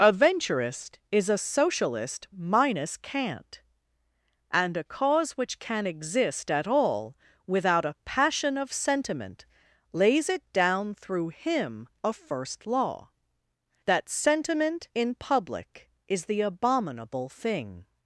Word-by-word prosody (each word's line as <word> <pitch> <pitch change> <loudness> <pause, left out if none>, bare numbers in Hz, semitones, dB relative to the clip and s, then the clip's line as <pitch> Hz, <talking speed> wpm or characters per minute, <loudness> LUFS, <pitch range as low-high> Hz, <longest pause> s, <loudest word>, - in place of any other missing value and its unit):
A 210 - +11
Venturist 205 - +2
is 210 0 +3
a 210 - +4
Socialist 295 - 0
minus 190 - +2
cant, 275 -4 -6 0.9
and 180 0 +2
a 170 - -2
cause 285 - +1
which 255 -3 -4
can 220 -3 -3
exist 170 +6 -1
at 150 -1 +1
all 140 - +1 0.3
without 185 -3 +3
a 150 0 -4
passion 285 0 +2
of 275 -1 -4
sentiment 145 - -2 0.5
lays 225 - +5
it 370 -1 0
down 190 +2 +2
through 180 -4 -4
him 155 - -3 0.2
a 215 - +1
first 135 - -8
law, 255 +3 -2 0.7
that - - +2
sentiment 310 +2 +1
in 235 +1 +1
public 260 +1 -3 0.2
is 195 -4 -2
the 210 +2 0
abominable 175 - -1
thing. 120 - -5
210 Hz, 120 wpm, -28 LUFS, 165-275 Hz, 0.9 s, A